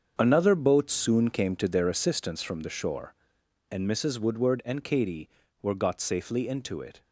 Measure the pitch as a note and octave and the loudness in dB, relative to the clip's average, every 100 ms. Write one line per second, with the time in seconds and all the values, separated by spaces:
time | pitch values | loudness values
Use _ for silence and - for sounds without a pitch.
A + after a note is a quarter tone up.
0 | _ - A#2 D3+ F#3+ F#3 C3+ C#3+ C#3+ - | _ 2 4 6 6 4 6 4 2 -2
1 | - A2+ A#2 - F#2+ F#2 G2 F#2 F2 F2 | 2 2 2 0 -2 0 0 2 2 0
2 | - - - D#2+ - E2+ D#2 - - C#2 | -2 -2 -4 -8 -8 -6 -6 -6 -6 -6
3 | - _ _ _ _ _ _ F#2+ G2 G#2+ | -10 _ _ _ _ _ _ -4 -2 -2
4 | D#3 A#2+ A2 A2+ B2+ B2+ B2 C#3 - C#3+ | -2 -2 -2 2 0 0 -4 -8 -2 0
5 | G2+ D#2+ - _ _ _ G2+ F#2+ G2 - | 0 -4 -12 _ _ _ -4 0 -2 -2
6 | - F2+ - A#2+ A#2+ C3+ - E2 B1 - | -4 -4 -2 -4 -4 -6 -8 -10 -10 -16
7 | _ | _